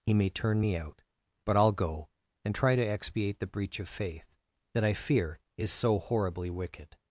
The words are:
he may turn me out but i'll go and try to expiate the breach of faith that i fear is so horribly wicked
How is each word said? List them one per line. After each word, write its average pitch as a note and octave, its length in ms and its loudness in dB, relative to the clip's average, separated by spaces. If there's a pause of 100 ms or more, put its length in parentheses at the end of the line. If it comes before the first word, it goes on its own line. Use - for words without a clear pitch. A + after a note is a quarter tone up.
he A2 80 4
may G#2 160 4
turn G#2+ 320 0
me G#2 160 2
out D#2+ 260 -8 (440)
but G2+ 100 2
i'll G#2+ 160 6
go D#2 380 -4 (340)
and G#2+ 100 -2
try B2+ 220 2
to B2 100 2
expiate G#2 540 -4
the G2+ 60 -2
breach G2 340 -6
of F#2+ 80 -8
faith - 480 -10 (380)
that A2 100 2
i G#2+ 100 2
fear F#2+ 460 0 (180)
is F2 140 -2
so A2 280 2
horribly F2+ 520 -2
wicked - 460 -10 (140)